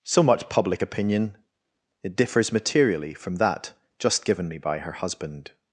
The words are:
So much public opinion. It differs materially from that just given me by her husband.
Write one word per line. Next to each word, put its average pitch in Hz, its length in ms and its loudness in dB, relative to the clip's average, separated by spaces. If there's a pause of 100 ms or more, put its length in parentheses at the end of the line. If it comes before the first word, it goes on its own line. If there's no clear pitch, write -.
So - 200 4
much 120 260 4
public 92 340 0
opinion. 104 560 -2 (640)
It 90 120 -8
differs 117 360 2
materially 107 640 2
from 90 220 -8
that 95 380 -2 (260)
just - 240 0
given 90 240 -2
me 80 100 -10
by 76 220 -4
her 80 140 -10
husband. 73 580 -10 (220)